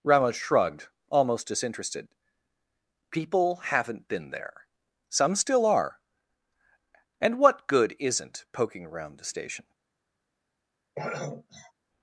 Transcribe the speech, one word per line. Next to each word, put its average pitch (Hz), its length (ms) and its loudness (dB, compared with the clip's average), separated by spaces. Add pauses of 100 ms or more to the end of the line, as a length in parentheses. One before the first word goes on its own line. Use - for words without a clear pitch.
Ramos 139 320 4
shrugged, 90 520 0 (220)
almost 127 380 2
disinterested. - 600 -6 (1000)
"People 175 460 0
haven't 120 500 -2
been 78 240 -8
there - 360 -12 (440)
some 156 240 2
still 247 300 2
are. 120 340 2 (1200)
And 233 180 0
what 269 300 4
good 120 320 2
isn't - 540 -6
poking 101 320 -4
around 78 320 -12
the 73 80 -20
Station? - 400 -12 (2250)